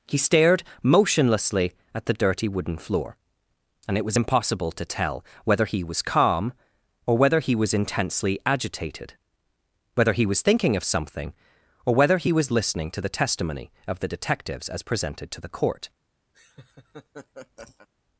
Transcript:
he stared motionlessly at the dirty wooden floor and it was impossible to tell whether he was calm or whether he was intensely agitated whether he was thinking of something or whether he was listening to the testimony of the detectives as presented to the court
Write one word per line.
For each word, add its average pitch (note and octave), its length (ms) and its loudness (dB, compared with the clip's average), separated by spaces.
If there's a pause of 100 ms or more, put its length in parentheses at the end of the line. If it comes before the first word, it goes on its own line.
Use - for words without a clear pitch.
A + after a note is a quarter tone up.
he D3 100 -2
stared E3 460 4 (200)
motionlessly A#2+ 880 4 (200)
at A2+ 120 -8
the A#2+ 80 0
dirty G#2 340 0
wooden F2 300 -4
floor D2+ 400 -4 (720)
and G2+ 100 0
it G#2 80 -2
was G#2 120 0
impossible A2 560 0
to E2+ 140 -8
tell D2+ 400 -4 (200)
whether G#2+ 200 4
he F#2+ 180 -2
was E2 200 -6
calm A2+ 500 2 (540)
or A#2 100 4
whether C#3 220 4
he C3+ 160 2
was A2 180 2
intensely G2 720 -2
agitated - 720 -6 (800)
whether A2 180 4
he A2+ 140 2
was G2 140 0
thinking G3 360 2
of - 80 -4
something D2 480 -4 (520)
or B2 100 2
whether D3 220 6
he F3 140 0
was D#3 200 2
listening F2+ 400 0
to - 100 -6
the F#2+ 80 -4
testimony D2+ 600 -4 (160)
of F#2 120 -6
the G#2 80 -4
detectives - 600 -6
as - 140 -8
presented D2+ 480 -6
to - 100 -12
the - 80 -12
court - 400 -4 (2250)